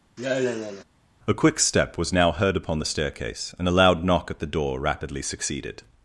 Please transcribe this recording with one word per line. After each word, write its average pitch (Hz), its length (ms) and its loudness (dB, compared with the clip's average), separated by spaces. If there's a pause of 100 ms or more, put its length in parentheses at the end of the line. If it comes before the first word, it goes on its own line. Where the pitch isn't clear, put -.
(1300)
A 104 60 2
quick 156 260 2
step - 380 2
was 85 140 -2
now 87 200 6
heard 92 240 2
upon 80 240 -2
the 76 60 -4
staircase, - 760 -6
and 90 100 0
a 87 80 2
loud 92 260 6
knock 90 280 0
at - 80 -10
the 82 80 -8
door 71 340 -4
rapidly 69 400 -4
succeeded. - 640 -8 (220)